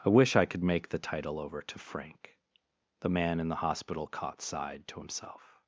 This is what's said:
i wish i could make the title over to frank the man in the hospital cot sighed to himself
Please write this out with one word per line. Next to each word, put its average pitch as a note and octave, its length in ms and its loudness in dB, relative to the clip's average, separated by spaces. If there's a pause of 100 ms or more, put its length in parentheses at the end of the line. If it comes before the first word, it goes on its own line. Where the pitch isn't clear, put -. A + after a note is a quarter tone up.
i G2+ 60 4
wish B2+ 260 6
i F#2+ 100 10
could F2 180 -6
make F2 260 2
the - 80 -2
title D#2 420 -6
over D2 220 -8
to - 160 -14
frank - 640 -14 (600)
the - 80 0
man E2+ 300 4
in E2 100 -2
the D#2 60 -2
hospital D#2 520 -2
cot - 340 -8
sighed C#2+ 460 -8
to - 120 -14
himself - 600 -14 (100)